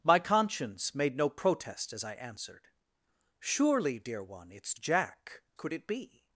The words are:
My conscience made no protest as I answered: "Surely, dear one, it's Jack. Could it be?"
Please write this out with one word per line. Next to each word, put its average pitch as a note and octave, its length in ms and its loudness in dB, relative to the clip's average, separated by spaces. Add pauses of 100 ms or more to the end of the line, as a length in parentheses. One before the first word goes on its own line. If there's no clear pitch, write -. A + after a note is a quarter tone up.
My E3 140 8
conscience F3+ 760 0
made C#3 200 2
no D3 140 2
protest - 640 -2
as G#2+ 100 -8
I G#2+ 120 -8
answered: A2 540 -14 (720)
"Surely, A#3+ 600 2
dear G#2+ 240 -8
one, F2+ 280 -14
it's - 220 -10
Jack. - 800 -2
Could D#3 200 -8
it D#3+ 120 -10
be?" G#3+ 380 -8 (120)